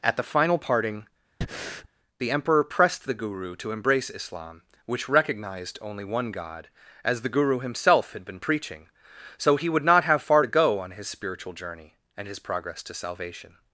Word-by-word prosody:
At - - +2
the - - -1
final 160 +3 +3
parting, 110 -6 -2 1.1
the 120 -2 -2
Emperor 150 +1 +3
pressed 180 +3 +3
the 130 - -2
Guru 95 -5 -8
to 110 - -7
embrace 130 +4 +1
Islam, 80 -1 -11 0.2
which 125 +2 -5
recognized 105 -11 0
only 105 -2 -10
one 115 +3 -3
God, 85 -4 -11 0.3
as 120 -1 0
the 130 - -3
Guru 135 0 +2
himself 125 -2 +3
had - - -12
been 95 -1 -13
preaching, 150 - -3 0.5
so 145 -1 +4
he 170 +4 -2
would 160 -2 +1
not 175 +2 +8
have 155 -3 +4
far 150 +2 +6
to - - +1
go 155 -11 +4
on 90 -1 -9
his 105 +1 -10
spiritual 95 -2 -8
journey 85 -2 -12 0.2
and 100 +1 -9
his 100 -1 -10
progress - - -7
to - - -12
salvation. 90 0 -9
110 Hz, 180 wpm, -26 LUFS, 95-145 Hz, 1.1 s, not